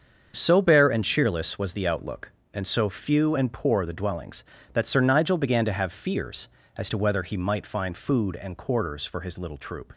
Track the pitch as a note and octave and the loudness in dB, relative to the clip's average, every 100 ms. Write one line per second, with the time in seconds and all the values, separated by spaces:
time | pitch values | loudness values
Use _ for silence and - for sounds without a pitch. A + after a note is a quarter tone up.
0 | _ _ _ - - F3+ F3+ D3+ C#3+ A2+ | _ _ _ -4 4 4 8 8 8 4
1 | G#2 - A#2+ E2+ D#2+ - G2 G2+ F2+ E2 | 0 2 2 0 -4 -2 -4 0 0 0
2 | - A#1+ - _ _ G#2 F#2+ - G#2+ - | -4 -10 -14 _ _ -6 -2 0 0 -2
3 | - D3 D#3 D3+ B2+ - C#3+ G#2+ E2+ E2 | 0 2 2 2 0 0 0 2 0 -2
4 | G2+ E2+ A1 - - - - A#2 - C3+ | -2 -2 -8 -12 -14 -20 -4 -2 2 4
5 | B2+ C#3 D#3+ F3+ C3 A#2+ G#2+ G2 F#2+ - | 4 4 2 0 2 2 2 0 -4 -4
6 | F#3 E3+ B1+ - - _ _ - G2 G#2+ | -4 -4 -4 -8 -12 _ _ -8 -4 0
7 | G#2 G2 F2 G2 F#2 G#2 - G#2 F#2 F2 | 0 0 -2 -2 -2 -2 -4 -4 -4 -6
8 | - C3+ G2+ E2+ F#2+ F2 - A#2+ E2+ D2 | 0 0 0 -4 -10 -8 -2 -2 -2 -6
9 | - F2 F#2+ F2 F2 D2+ - D#2+ - | -6 -6 -8 -6 -8 -8 -10 -10 -12